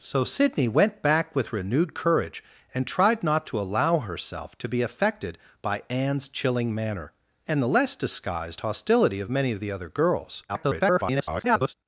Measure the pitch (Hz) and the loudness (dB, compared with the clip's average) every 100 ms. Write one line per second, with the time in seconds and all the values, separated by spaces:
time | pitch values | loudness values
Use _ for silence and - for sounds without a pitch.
0 | - 139 120 - 277 214 123 120 208 - | 0 0 0 2 2 2 2 4 2 2
1 | 143 156 - 139 - 107 95 127 170 - | 2 2 2 -2 -2 -4 0 0 0 0
2 | 165 160 87 - - - _ 127 127 - | 2 2 0 -8 -16 -20 _ -4 -2 2
3 | 202 226 165 156 - 110 98 104 151 170 | 2 2 0 0 0 -4 0 0 2 2
4 | 107 82 - 82 80 - 123 120 120 - | -2 -8 -8 -8 -10 -8 -4 -2 -2 0
5 | 208 214 92 82 - _ 104 101 - 127 | 0 0 -10 -10 -20 _ -4 -4 -2 -2
6 | 135 139 - - 131 123 117 107 110 98 | 0 -2 -4 -2 0 0 0 -2 -2 -4
7 | 76 _ _ _ - 147 127 214 277 - | -8 _ _ _ -2 0 2 2 0 -4
8 | 127 - 101 85 85 - 110 104 - 240 | -4 -4 -4 -6 -6 -6 -4 -4 2 4
9 | 165 98 98 135 135 101 101 98 85 - | 4 2 -2 0 0 -2 -4 -6 -6 0
10 | 170 120 - - - - 143 87 196 180 | 0 0 -4 -16 -10 -4 -2 0 2 2
11 | 95 135 - 160 247 214 170 - | 0 -2 -2 -4 0 0 0 -6